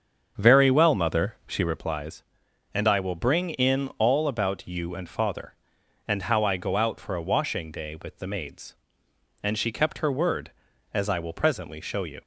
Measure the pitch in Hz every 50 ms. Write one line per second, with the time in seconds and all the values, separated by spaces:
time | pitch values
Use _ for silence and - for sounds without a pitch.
0 | _ _ _ _ _ _ _ - 101 117 131 139 135 135 131 147 165 165 135 95
1 | 87 80 - 82 87 110 - _ _ - - - 90 82 82 - - 87 78 76
2 | 73 78 - - _ _ _ _ _ _ _ _ _ _ - 98 107 107 101 98
3 | 95 95 90 85 - 123 147 175 180 180 - - 127 131 131 139 139 131 - _
4 | 110 120 131 151 156 147 123 113 101 95 98 95 - - 90 87 85 85 87 90
5 | 90 - - - 113 104 92 - - - _ _ _ _ _ _ _ _ _ _
6 | _ - 107 101 87 - 117 110 107 101 98 90 - 101 92 101 113 113 - -
7 | - - 98 87 82 87 104 139 151 - - 95 80 80 76 82 78 76 78 80
8 | - 80 _ _ - 95 104 92 76 69 65 - - - - _ _ _ _ _
9 | _ _ _ _ _ _ _ _ - 208 214 - - 120 - - 151 160 - -
10 | - 147 131 131 165 175 104 73 71 - _ _ _ _ _ _ _ _ - 107
11 | 101 104 95 85 82 82 - - - 160 143 - 85 - 76 78 - - - 104
12 | 92 78 67 - _